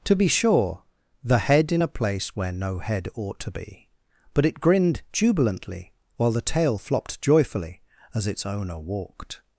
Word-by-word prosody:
To 200 Hz, -, +5 dB
be 200 Hz, 0 st, +3 dB
sure, 195 Hz, -, +3 dB, 0.4 s
the 125 Hz, 0 st, +3 dB
head 150 Hz, +5 st, +4 dB
in 170 Hz, 0 st, +3 dB
a 165 Hz, -, +2 dB
place 100 Hz, -5 st, -2 dB
where 95 Hz, -3 st, -4 dB
no 95 Hz, 0 st, -5 dB
head 105 Hz, -2 st, -4 dB
ought 100 Hz, -4 st, -8 dB
to -, -, -7 dB
be, -, -, -14 dB, 0.4 s
but 145 Hz, -, +3 dB
it 155 Hz, -, -1 dB
grinned 175 Hz, 0 st, +3 dB
jubilantly 110 Hz, -, 0 dB, 0.2 s
while 120 Hz, 0 st, +2 dB
the 115 Hz, +1 st, -2 dB
tail 155 Hz, -8 st, +1 dB
flopped -, -, -3 dB
joyfully 105 Hz, -, +2 dB, 0.3 s
as 110 Hz, -2 st, 0 dB
its 100 Hz, -1 st, 0 dB
owner 100 Hz, -5 st, -6 dB
walked. 95 Hz, +3 st, -9 dB
110 Hz, 170 wpm, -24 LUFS, 95-155 Hz, 0.4 s, To